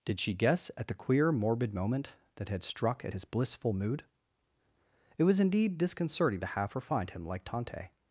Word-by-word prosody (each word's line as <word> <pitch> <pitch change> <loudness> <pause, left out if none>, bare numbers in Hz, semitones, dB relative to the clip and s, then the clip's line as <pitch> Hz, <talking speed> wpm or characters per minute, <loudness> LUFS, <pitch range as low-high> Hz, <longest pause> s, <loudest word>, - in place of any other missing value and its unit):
Did 105 -5 -3
she 105 +2 +1
guess 165 - +4
at 115 - -7
the - - -5
queer, 145 +5 +3
morbid 115 -3 +1
moment 115 +9 -2 0.2
that - - -9
had - - -4
struck - - -2
at - - -6
his 95 0 -6
blissful 115 0 -1
mood? 105 +9 -3 1.1
It 160 - +3
was 195 +3 +6
indeed 200 -1 +3
disconcerting 165 - +1
to 95 - -4
have 100 +2 -3
her 130 - -4
find 100 -7 -2
him 85 -4 -11
like 95 +1 -7
Tante. 105 -6 -7
120 Hz, 195 wpm, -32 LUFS, 100-160 Hz, 1.1 s, was